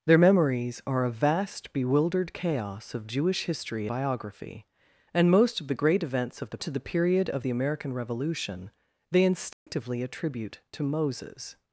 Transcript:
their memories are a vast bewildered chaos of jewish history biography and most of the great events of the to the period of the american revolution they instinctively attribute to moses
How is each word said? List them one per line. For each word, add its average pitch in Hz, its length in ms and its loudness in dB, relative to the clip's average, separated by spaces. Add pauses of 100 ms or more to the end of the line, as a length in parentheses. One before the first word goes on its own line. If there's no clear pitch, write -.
their 160 100 8
memories 147 680 4
are 127 180 2
a 123 60 0
vast 151 600 -2
bewildered 151 600 0
chaos 110 640 -4
of 110 100 -6
jewish 143 400 -2
history 113 420 -4
biography 117 800 -6 (480)
and 175 160 6
most 214 300 4
of 143 60 -12
the 135 120 -2
great 170 240 2
events 127 400 -4
of 110 80 -8
the 113 80 -8
to - 120 -6
the 135 80 -4
period 180 500 0
of 127 140 -4
the 131 80 -4
american 131 460 -2
revolution 120 760 -6 (420)
they 180 120 4
instinctively 123 800 -2
attribute 127 560 -6 (140)
to - 100 -6
moses 143 760 -4 (160)